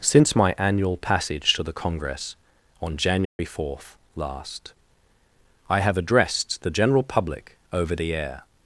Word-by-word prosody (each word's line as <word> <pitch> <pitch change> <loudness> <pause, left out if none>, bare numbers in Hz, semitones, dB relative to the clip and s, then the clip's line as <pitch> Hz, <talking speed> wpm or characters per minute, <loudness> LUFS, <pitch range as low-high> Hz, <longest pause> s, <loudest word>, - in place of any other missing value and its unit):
Since 145 +1 +7
my 100 -5 +4
annual 95 -2 +1
passage 75 -1 +2
to - - -3
the - - -6
Congress 75 -6 -6 0.5
on 80 -2 -6
January 90 +2 0
fourth, 75 -3 -8 0.2
last, 70 -4 -9 1.0
I 95 +2 +3
have 100 -1 +2
addressed 90 -3 +2
the - - -2
general 135 -1 +4
public - - -3 0.2
over 85 -1 -1
the 85 -1 -3
air. 80 -3 -5
85 Hz, 140 wpm, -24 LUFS, 80-95 Hz, 1.0 s, Since